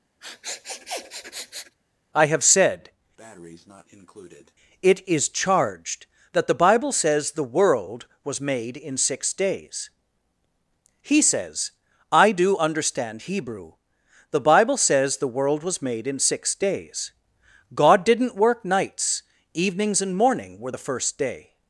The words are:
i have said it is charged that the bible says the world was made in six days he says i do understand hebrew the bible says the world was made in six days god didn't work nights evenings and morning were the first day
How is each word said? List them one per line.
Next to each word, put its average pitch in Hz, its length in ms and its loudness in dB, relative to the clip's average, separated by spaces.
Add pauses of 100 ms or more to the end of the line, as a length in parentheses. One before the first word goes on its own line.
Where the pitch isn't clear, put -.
(2250)
i 156 120 6
have 151 160 0
said 127 480 2 (1900)
it 185 260 4
is 160 200 0
charged 139 800 -2 (260)
that 170 160 0
the 165 60 2
bible 226 380 4
says 151 400 0
the 156 120 -4
world 123 640 0 (180)
was 131 160 -6
made 127 360 -6
in 135 220 -10
six - 340 -4
days 143 580 -6 (1120)
he 294 200 2
says 90 500 -4 (400)
i 185 200 6
do 185 260 2
understand 147 640 -4
hebrew 120 520 -8 (560)
the 147 100 0
bible 196 380 4
says 139 400 0
the 143 100 -2
world 139 340 -2
was 180 200 -6
made 120 260 -6
in 139 100 -6
six - 360 -2
days 143 580 -6 (600)
god 165 300 6
didn't 233 320 2
work 233 280 0
nights 180 580 -2 (320)
evenings 196 480 -2
and 190 140 -4
morning 151 440 0
were 123 120 -8
the 123 80 -8
first - 400 -6
day 104 340 -6 (200)